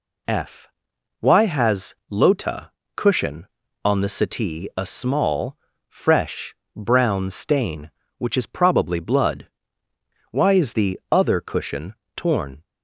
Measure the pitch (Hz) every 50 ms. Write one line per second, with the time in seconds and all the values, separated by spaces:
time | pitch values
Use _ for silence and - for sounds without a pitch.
0 | _ _ _ _ _ - 110 92 73 - - - - _ _ _ _ _ _ _
1 | _ _ _ _ - 131 160 196 226 196 151 147 123 113 104 95 - - - _
2 | _ _ 104 101 127 175 202 - - - 60 - 82 - _ _ _ _ _ -
3 | - 202 196 - - 76 73 85 95 _ _ _ _ _ _ _ _ 104 104 98
4 | 98 98 - - - - - - 113 87 78 80 92 - _ - 95 - - -
5 | - 127 135 151 120 80 73 71 90 131 - _ _ _ _ _ _ _ - -
6 | - 160 160 117 85 - - - - - - _ _ _ _ 110 104 107 123 127
7 | 127 113 101 95 95 95 - - - - 147 139 123 87 78 78 73 76 _ _
8 | _ _ _ _ 113 120 - 143 117 _ - - 180 180 147 113 82 80 87 85
9 | 82 104 127 139 117 80 69 - - _ _ _ _ _ _ _ _ _ _ _
10 | _ _ _ _ _ _ - 127 165 196 196 190 156 120 - 110 104 95 92 -
11 | _ _ - 180 190 127 101 87 - - - 90 - - - 71 78 92 110 _
12 | _ _ _ - - 175 151 104 71 69 67 71 _ _ _ _